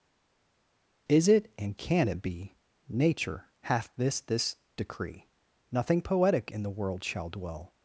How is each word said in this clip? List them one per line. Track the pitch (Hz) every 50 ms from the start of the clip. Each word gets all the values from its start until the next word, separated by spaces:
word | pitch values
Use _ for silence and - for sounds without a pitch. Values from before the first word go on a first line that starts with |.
| _ _ _ _ _ _ _ _ _ _ _ _ _ _ _ _ _ _ _ _ _ -
Is | 143 160 165 196
it, | 214 214 208 - _
and | - 101 101 101
can | - - - - 180 139 107
it | 85 90
be, | - 95 87 85 95 101 _ _ _ _ _ _ _ -
Nature | - 113 147 170 156 - - - 80 - - _ _ _
hath | - - 127 117 - - _
this | - 123 135 - -
this | _ - 113 117 - - - _ _ _ _
decree, | - 101 - - - 95 80 - - - _ _ _ _ _ _ _ _ _
Nothing | 123 123 123 - 170 170
poetic | 170 - 196 185 180 196 190 131 - -
in | 101 107 101
the | 101
world | 95 107 104 95 92 90 -
shall | - - 101 82 85
dwell? | - 104 90 85 80 78 87 - _ _